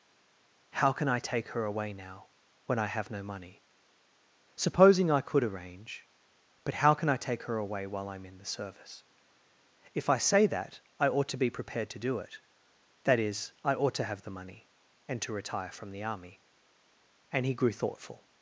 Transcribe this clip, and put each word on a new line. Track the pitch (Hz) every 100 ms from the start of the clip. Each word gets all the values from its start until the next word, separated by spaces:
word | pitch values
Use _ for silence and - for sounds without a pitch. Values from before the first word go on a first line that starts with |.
| _ _ _ _ _ _ _ -
How | 139
can | 131 143
I | 123
take | - 120 -
her | 120
away | 107 104 107
now, | 98 95 95 - _ _ _
when | - 117
I | 104
have | 107 101
no | 104
money? | 98 98 90 95 _ _ _ _ _ _ _ _ _
Supposing | - 156 - 196 190 175
I | 143
could | - 143
arrange... | 117 95 90 90 110 - - _ _ _ _ _
But | -
how | - 147
can | 151 160
I | 131
take | - 120
her | - 113
away | 101 104 98
while | 98 98
I'm | 98
in | 92 95
the |
service? | 98 - 101 - - - _ _ _ _ _ _ _ _ -
If | - 143
I | 123
say | - 208 214
that, | 92 98 - _ _
I | 139
ought | 131 135
to | 127
be | 127
prepared | - 117 120 110
to | 113
do | 123 117
it, | 87 - _ _ _ _ _ _
that | - 120
is, | 107 104 - _
I | 147
ought | 127 135
to | -
have | 110 104
the | 104
money | 95 92 107 _ _ _ _ -
and | 123
to | -
retire | 107 - 107 90
from | - 104
the | 98
army." | 110 104 87 - _ _ _ _ _ _ _ _ _
And | 139
he | 127
grew | 123 123
thoughtful. | 104 110 - - - _ _